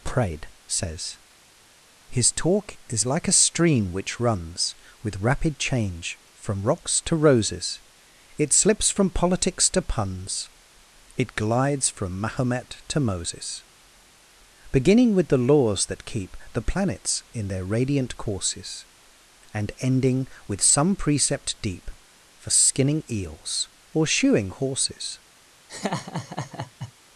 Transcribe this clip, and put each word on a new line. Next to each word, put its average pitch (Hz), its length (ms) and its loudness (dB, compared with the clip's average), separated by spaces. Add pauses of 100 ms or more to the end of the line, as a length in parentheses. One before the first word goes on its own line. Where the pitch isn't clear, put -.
Praed 92 440 -2 (180)
says: - 540 -6 (880)
His - 240 2
talk - 480 0 (100)
is 113 160 -2
like 139 220 0
a 196 100 4
stream 131 540 4
which - 280 -6
runs 90 560 -2 (280)
With 95 180 -6
rapid 139 380 0
change 98 600 -4 (140)
from 98 300 -6
rocks - 380 0
to - 140 0
roses, 131 640 2 (560)
It 151 140 0
slips - 380 4
from 190 220 2
politics - 600 2
to 185 100 2
puns, 95 680 -4 (680)
It 123 200 -4
glides 127 540 0
from 92 300 -6
Mahomet 123 680 -4
to - 120 -2
Moses: 95 640 -4 (1080)
Beginning 208 420 6
with 185 160 2
the 143 80 4
laws 123 480 4
that - 200 -10
keep 95 300 -8 (180)
The 113 100 -2
planets - 680 -2
in 107 160 -6
their 95 160 -6
radiant 127 540 0
courses, - 680 -6 (680)
And 107 180 -4 (100)
ending 131 460 2 (200)
with 101 140 -4
some 175 340 4
precept - 680 -2
deep 92 300 -6 (460)
For - 120 -16
skinning 143 580 4
eels 90 640 -6 (240)
or 160 140 2
shoeing 165 420 2
horses. - 720 -4 (2000)